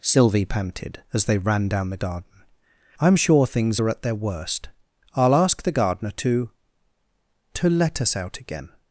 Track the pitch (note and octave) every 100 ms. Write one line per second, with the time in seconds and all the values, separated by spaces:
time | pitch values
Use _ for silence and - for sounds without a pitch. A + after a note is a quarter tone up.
0 | - C3+ A#2 G#2 F#2+ G#2 F#2+ - - -
1 | _ A#2 - G#2 F#2+ G#2 G2+ G2+ F#2 F#2+
2 | F#2 F2+ - _ _ _ _ _ _ -
3 | E3 F#3+ - D3+ C3 A#2+ A2+ A2 A2+ -
4 | A#2+ G#2+ G#2+ E2+ D#2 - - _ _ _
5 | _ - B2+ C#3+ F#3 - - C#3 G2 F2+
6 | G#2+ - B2+ A#2+ A#2+ _ _ _ _ _
7 | _ _ _ _ _ - F3 E3+ E3 -
8 | A#2 G2+ F2+ - - D#2 C2+ _ _